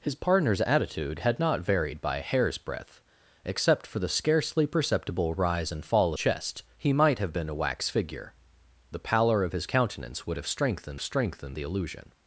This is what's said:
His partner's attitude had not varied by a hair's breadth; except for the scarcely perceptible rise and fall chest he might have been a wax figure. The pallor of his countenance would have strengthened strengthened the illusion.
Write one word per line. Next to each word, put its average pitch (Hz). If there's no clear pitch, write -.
His 135
partner's 151
attitude 82
had 117
not 151
varied 85
by 71
a 71
hair's 110
breadth; -
except -
for -
the 90
scarcely 156
perceptible 92
rise 85
and 78
fall 95
chest -
he 139
might 147
have 92
been 80
a 76
wax 73
figure. 80
The -
pallor 113
of 90
his 87
countenance 87
would 82
have 82
strengthened 90
strengthened 85
the 73
illusion. 85